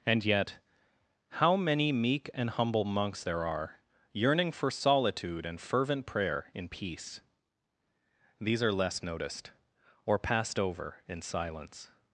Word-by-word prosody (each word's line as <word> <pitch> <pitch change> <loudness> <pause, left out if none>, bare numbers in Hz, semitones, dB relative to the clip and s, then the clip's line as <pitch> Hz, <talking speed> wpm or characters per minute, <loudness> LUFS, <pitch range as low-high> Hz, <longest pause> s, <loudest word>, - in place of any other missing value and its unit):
And 115 -1 +4
yet 100 -2 +3 0.8
how 165 +4 +6
many 150 -5 +3
meek 130 +3 +1
and 120 -2 -1
humble 115 -1 +1
monks 100 -1 -2
there 85 -1 -2
are, 80 -1 -4 0.4
yearning 150 +10 +3
for 140 -3 -1
solitude 120 -12 +2
and 85 0 -7
fervent 135 +6 0
prayer - - -1
in 90 -3 -9
peace! 85 -3 -9 1.2
These 115 +2 +1
are 110 -3 +4
less 95 -2 0
noticed, 85 -2 -6 0.6
or 105 -1 +3
passed 115 -2 0
over 95 -3 -3
in 85 -3 -9
silence. 80 -4 -7
110 Hz, 135 wpm, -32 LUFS, 90-130 Hz, 1.2 s, how